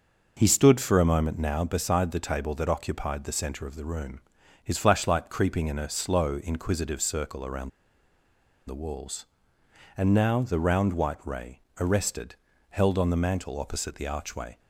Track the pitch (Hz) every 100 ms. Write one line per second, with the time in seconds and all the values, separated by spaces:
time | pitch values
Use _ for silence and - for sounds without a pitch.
0 | _ _ _ - 107 - 139 131 - 95
1 | 85 82 78 85 78 73 85 87 - 90
2 | 90 82 - 76 71 73 80 80 - -
3 | 76 73 73 - 76 67 73 76 76 82
4 | 67 65 _ _ _ _ - 90 107 95
5 | - 82 - - 95 87 78 73 76 -
6 | - 90 78 71 - 80 - 85 76 78
7 | - 80 73 67 65 67 65 _ _ _
8 | _ _ _ _ _ _ - 67 80 67
9 | 67 - - _ _ _ _ - - -
10 | 95 104 110 117 127 85 85 92 101 87
11 | 76 73 71 64 60 65 _ - 90 98
12 | - - 60 - _ _ _ - 98 92
13 | 87 85 90 92 73 69 69 - - 71
14 | 71 73 - - 58 58